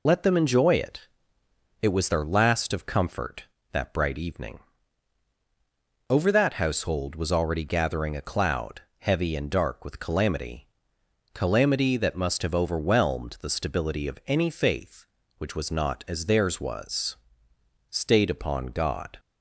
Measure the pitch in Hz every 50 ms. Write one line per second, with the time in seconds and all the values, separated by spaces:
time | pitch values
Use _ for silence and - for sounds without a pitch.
0 | _ - - - - 196 185 170 160 131 120 123 139 175 160 76 - - - -
1 | - _ _ _ _ _ _ _ _ _ _ _ _ _ _ _ - 107 90 95
2 | 90 - 87 78 76 76 90 104 110 117 117 - - - - 92 - - - 107
3 | 90 85 - - 60 - - - - _ _ _ _ _ - 71 65 - _ 80
4 | 73 71 67 69 82 85 - - 64 55 - - _ _ _ _ _ _ _ _
5 | _ _ _ _ _ _ _ _ _ _ _ _ _ _ _ _ _ _ _ _
6 | _ _ 131 151 165 196 202 214 202 156 - - 87 78 73 - - - 80 73
7 | 69 69 76 78 82 78 87 82 82 80 82 82 78 - - 85 80 80 - 78
8 | 78 78 76 71 - - - 104 98 82 71 62 55 53 - - - _ _ _
9 | - 107 98 82 90 82 78 73 71 71 80 95 85 67 - _ - - - -
10 | - - 82 90 107 107 80 69 64 60 58 60 - _ _ _ _ _ _ _
11 | _ _ _ _ _ _ _ - 98 87 95 113 135 143 139 131 135 131 127 117
12 | 107 90 - 90 92 87 - - - 85 80 87 87 80 85 80 73 85 107 120
13 | 98 71 65 62 62 58 - - - 73 - - - 80 - 87 80 78 78 76
14 | 71 71 67 - _ - 139 156 170 165 - - 156 120 78 58 - - - -
15 | - _ _ _ _ _ _ _ 78 73 - 80 76 - 82 80 76 71 67 -
16 | - - 87 80 80 90 107 110 101 90 82 - 67 65 55 50 - - - -
17 | - - - _ _ _ _ _ _ _ _ _ _ _ _ _ _ _ - -
18 | - - 120 107 104 87 87 - - 76 71 65 64 62 - - 80 73 57 -
19 | - - - - _ _ _ _